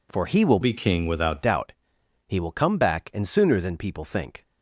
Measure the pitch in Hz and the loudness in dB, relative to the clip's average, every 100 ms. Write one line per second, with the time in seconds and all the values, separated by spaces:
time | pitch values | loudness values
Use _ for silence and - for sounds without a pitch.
0 | _ 202 170 202 202 101 127 110 107 87 | _ -4 0 2 4 4 2 0 0 0
1 | 82 82 82 73 117 82 - _ _ _ | 0 0 0 0 0 -2 -4 _ _ _
2 | _ _ _ 95 82 - 156 208 98 80 | _ _ _ -4 -4 -2 0 2 0 0
3 | - 101 101 - 196 107 90 85 101 78 | -6 -6 -2 2 4 2 0 -6 -8 -8
4 | 78 104 69 - _ _ | -8 -8 -8 -16 _ _